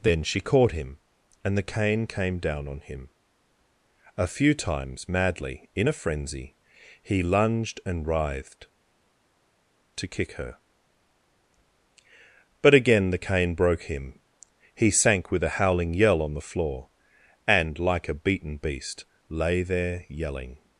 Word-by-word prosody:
Then 80 -2 +3
she 100 +5 -1
caught 125 0 +4
him, 70 -4 -9 0.5
and 100 +1 -1
the 100 - -3
cane 110 +1 0
came 90 -3 -3
down 75 -4 -4
on 70 0 -10
him. 65 -2 -15 1.1
A 90 - 0
few 145 +10 +3
times, 65 - -6
madly, 90 -8 -2
in - - +1
a - - +3
frenzy, 70 -2 -7 0.5
he 95 -2 -1
lunged 110 +5 +1
and 85 -5 -5
writhed, 75 -4 -4 1.3
to - - -6
kick - - -6
her. 60 +1 -11 2.0
But 145 0 +10
again 115 -8 +6
the 90 - -1
cane 90 -3 0
broke 90 -1 +2
him, 70 -1 -9 0.6
he 110 -2 +4
sank 100 -3 +5
with - - 0
a - - -1
howling 90 -3 +1
yell 105 -5 +5
on 75 -1 -5
the 70 - -7
floor, 65 -1 -6 0.6
and 80 0 +4
like 90 0 -1
a - - -1
beaten 75 -2 -3
beast 70 -3 -7 0.2
lay 80 +3 0
there 90 -1 -3
yelling. 70 -4 -8
85 Hz, 140 wpm, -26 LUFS, 75-95 Hz, 2.0 s, But